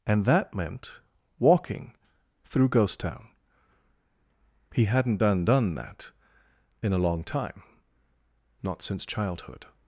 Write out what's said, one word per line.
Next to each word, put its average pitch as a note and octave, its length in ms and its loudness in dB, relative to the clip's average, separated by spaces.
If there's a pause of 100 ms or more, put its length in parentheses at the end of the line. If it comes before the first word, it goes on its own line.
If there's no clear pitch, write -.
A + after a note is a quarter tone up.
And G#2+ 200 2
that D3+ 300 2
meant - 440 -8 (380)
walking - 580 2 (480)
through C3 260 2
Ghost A2 300 2
Town. - 300 -8 (1400)
He A#2+ 120 4
hadn't A#2 360 0
done G2 260 2
done A2 300 2
that - 380 -12 (680)
in G2+ 100 0
a F#2 60 2
long E2+ 260 0
time, - 380 -6 (1000)
not F#2 180 -6
since F#2+ 240 -6
childhood. F2+ 640 -8 (180)